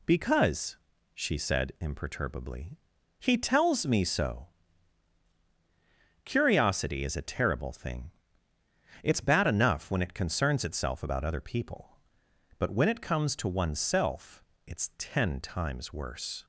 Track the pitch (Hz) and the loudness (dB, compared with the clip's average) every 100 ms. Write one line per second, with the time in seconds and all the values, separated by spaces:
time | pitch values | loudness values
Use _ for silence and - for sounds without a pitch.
0 | - 170 - 302 110 69 - - _ _ | 4 2 4 4 4 2 -8 -12 _ _
1 | _ - - 76 - 69 67 - 78 69 | _ -10 -4 -2 0 0 0 -4 -6 -6
2 | 73 - 67 65 64 62 80 147 _ _ | -8 -6 -6 -6 -8 -10 -10 -14 _ _
3 | _ _ - 240 - 269 339 269 147 110 | _ _ 0 2 2 4 4 2 2 2
4 | 87 - 69 58 - _ _ _ _ _ | 2 0 -2 -4 -14 _ _ _ _ _
5 | _ _ _ _ _ _ _ _ _ _ | _ _ _ _ _ _ _ _ _ _
6 | _ _ - 175 277 185 107 92 71 69 | _ _ -2 4 6 6 4 2 -2 -2
7 | 69 - - - 120 65 67 - - 62 | -2 -4 -6 0 2 2 -4 -8 -8 -8
8 | 60 _ _ _ _ _ _ _ _ - | -10 _ _ _ _ _ _ _ _ -6
9 | - 165 - 160 190 104 120 76 - 95 | -2 0 2 4 4 4 4 2 0 0
10 | 87 - 85 - 143 143 - - 67 65 | 0 -2 -2 2 2 2 -2 -2 -2 -2
11 | 71 67 73 78 - 117 117 - - - | -2 -2 -2 -4 -4 -4 -4 -12 -16 -20
12 | _ _ _ _ _ - 92 101 175 233 | _ _ _ _ _ -4 -2 2 2 0
13 | - 160 151 - 101 90 85 73 - 185 | -2 0 0 -2 -2 0 0 -2 0 0
14 | 98 - - - _ _ - - - - | 0 -4 -14 -20 _ _ -16 -10 -10 -10
15 | - 147 104 69 - 92 80 62 - 76 | -4 0 0 -2 -6 -4 -4 -4 -8 -8
16 | 64 62 - - | -8 -8 -10 -10